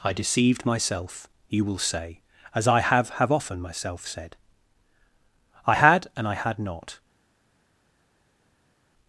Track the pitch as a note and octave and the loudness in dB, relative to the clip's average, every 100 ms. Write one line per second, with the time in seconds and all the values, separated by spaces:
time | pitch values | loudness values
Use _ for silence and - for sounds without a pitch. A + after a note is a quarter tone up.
0 | G2+ F#2+ G#2 - B2 B2+ - A#2 - F#2 | -2 -2 0 4 4 4 0 0 -2 -4
1 | F2+ - - _ _ G#2 G2+ F#2+ - E2+ | -8 -14 -20 _ _ -2 0 -2 -4 -4
2 | E2+ F2+ _ _ - A#2 A2 A#2 - B2+ | -8 -14 _ _ -6 0 2 2 4 2
3 | A#2+ - B2 D3 - F2+ F2+ - - F2 | 2 -2 2 2 -2 -10 -10 -8 -8 -10
4 | - - E2 - _ _ _ _ _ _ | -12 -12 -14 -18 _ _ _ _ _ _
5 | _ _ _ _ _ _ - A2 D3+ F3+ | _ _ _ _ _ _ 0 6 6 6
6 | - - A2 G2 A#2 G#2 G2+ E2 - - | 0 -6 -4 -2 -4 -4 -6 -6 -12 -20
7 | _ _ _ _ _ _ _ _ _ _ | _ _ _ _ _ _ _ _ _ _
8 | _ _ _ _ _ _ _ _ _ _ | _ _ _ _ _ _ _ _ _ _